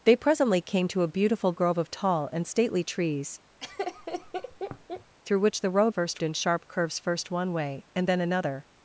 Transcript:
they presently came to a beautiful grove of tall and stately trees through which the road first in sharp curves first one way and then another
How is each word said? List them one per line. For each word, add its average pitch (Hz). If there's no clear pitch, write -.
they 226
presently 247
came 180
to 185
a 170
beautiful 196
grove 175
of 165
tall 170
and 170
stately 226
trees 151
through 196
which 208
the 190
road 214
first 175
in 160
sharp 170
curves 165
first -
one 180
way 143
and 180
then 180
another 175